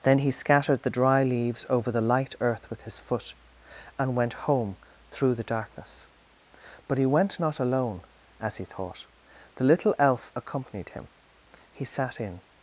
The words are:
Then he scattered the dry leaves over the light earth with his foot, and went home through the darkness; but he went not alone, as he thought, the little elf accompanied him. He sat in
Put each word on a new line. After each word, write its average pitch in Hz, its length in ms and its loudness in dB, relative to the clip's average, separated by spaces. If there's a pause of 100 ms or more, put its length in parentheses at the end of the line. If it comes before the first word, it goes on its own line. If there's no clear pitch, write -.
Then 135 160 6
he 143 120 2
scattered 143 520 2
the 127 60 0
dry 135 340 4
leaves 120 460 -2
over 123 220 2
the 113 100 2
light 123 380 0
earth 117 300 -2
with - 140 -10
his - 160 -10
foot, - 360 -4 (640)
and 131 160 -2
went 120 320 -2
home 117 300 0 (340)
through 127 240 2
the 113 80 -6
darkness; - 640 -8 (800)
but 127 100 0
he 135 80 2
went 156 340 2
not 156 220 -2
alone, 123 440 -2 (360)
as 107 180 -6
he 95 80 -8
thought, - 420 -10 (480)
the 131 100 -2
little 175 340 4
elf 135 380 2
accompanied 120 540 -8
him. - 180 -14 (640)
He - 100 -10
sat 131 380 -4
in 92 180 -8 (240)